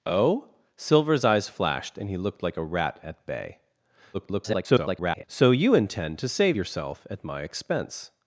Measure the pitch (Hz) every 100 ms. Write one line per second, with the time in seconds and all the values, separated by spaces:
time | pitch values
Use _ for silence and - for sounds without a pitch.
0 | - 90 127 240 - _ _ _ - 151
1 | 151 147 120 107 - - 87 65 - -
2 | 101 92 98 - 87 82 80 87 76 -
3 | 78 78 - 62 50 - _ _ _ _
4 | _ 98 - 98 - 98 - 120 82 90
5 | 87 - - - 127 127 220 208 104 -
6 | 78 78 127 - 202 120 87 87 71 -
7 | - 95 78 71 76 - - 156 69 -
8 | - _